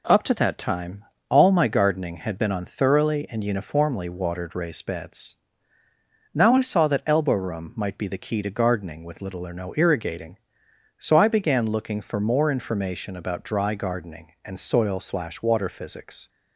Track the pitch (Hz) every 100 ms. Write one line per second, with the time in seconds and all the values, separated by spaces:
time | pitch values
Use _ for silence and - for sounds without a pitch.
0 | - 196 - 240 107 - - 90 87 101
1 | - _ _ 135 185 185 127 117 101 92
2 | 87 85 117 98 107 92 90 - 135 147
3 | 151 151 - 113 104 98 - 143 151 110
4 | 87 87 90 87 85 90 85 - - 87
5 | 82 - - - _ _ _ _ _ _
6 | _ _ _ - 202 262 254 180 151 139
7 | - 156 147 104 92 82 82 - 101 -
8 | 98 92 - 110 101 107 117 117 95 78
9 | 85 - 98 92 87 87 92 - 175 135
10 | 95 82 80 98 _ _ _ _ _ _
11 | - 156 214 214 165 127 113 107 - 104
12 | - 104 107 127 151 131 - 107 95 90
13 | - 92 87 87 - 104 101 101 98 90
14 | 82 82 82 _ - 95 - 127 107 95
15 | - 95 82 - 113 113 95 - 82 -
16 | - - - _ _